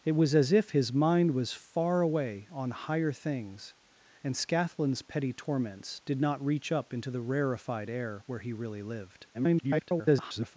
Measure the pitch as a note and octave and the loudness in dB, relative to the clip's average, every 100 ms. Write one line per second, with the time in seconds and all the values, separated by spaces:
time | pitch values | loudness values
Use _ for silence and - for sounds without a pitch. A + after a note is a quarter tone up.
0 | - D#3 D#3 D3+ C3 G3+ G#3 D3 A#2 C3 | 2 4 6 6 6 4 4 2 2 2
1 | D#3 F3 F3 C3 A#2 - - E3+ E3+ F3+ | 4 6 4 2 -2 -6 -6 -2 0 2
2 | E3+ D#3 B2+ G2+ G#2 D3 B2+ A2+ - D#3 | 2 0 -2 -6 -10 -6 -6 -6 -4 0
3 | D#3+ C3+ D#3 C3+ G2+ G2 - _ _ _ | 0 -2 -4 -4 -6 -12 -18 _ _ _
4 | _ _ C#3 B2+ - E3 F3 - C#3+ B2+ | _ _ -6 -4 0 0 0 0 0 0
5 | - D3+ C3+ A#2+ - C#3 A#2 F#2+ - - | -4 -4 -2 -4 -2 -2 -2 -6 -14 -12
6 | - C3+ D3 C#3 C#3 D3 - D#3 - B2 | -4 0 0 0 -2 -2 0 -4 -2 -8
7 | C3 B2 A#2 C#3 C#3 A#2+ - A2+ G#2+ B2 | -6 -6 -2 0 0 -2 -4 -6 -6 -6
8 | A#2+ G2+ - A#2+ A2+ A2 A2+ G#2 G#2 A2+ | -6 -8 -10 -8 -6 -6 -6 -8 -8 -8
9 | F#2 - - A2+ D3 E3+ C3 D#3 - E3+ | -10 -18 -14 -2 2 2 2 -2 0 0
10 | D3+ C#3 - - A2+ | 2 2 0 -8 -8